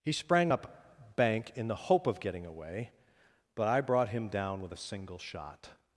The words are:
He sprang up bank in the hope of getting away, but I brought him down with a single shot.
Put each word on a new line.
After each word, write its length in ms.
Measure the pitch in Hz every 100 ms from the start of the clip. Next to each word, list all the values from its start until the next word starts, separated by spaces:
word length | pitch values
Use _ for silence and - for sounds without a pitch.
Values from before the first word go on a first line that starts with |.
He 80 | -
sprang 400 | 151 - 175 170
up 640 | 131 - - - - - -
bank 340 | 117 110 113
in 120 | - 113
the 80 |
hope 320 | 104 - 185 139
of 140 | 101
getting 240 | 101 87
away, 460 | 85 80 80 95 120 _ _ _ _ _ _
but 120 | - 107
I 140 | 127
brought 280 | 131 123 117
him 200 | 117 110
down 340 | 98 98 98
with 100 | 92
a 40 | 90
single 420 | - 101 95 90
shot. 520 | - 87 76 - - - _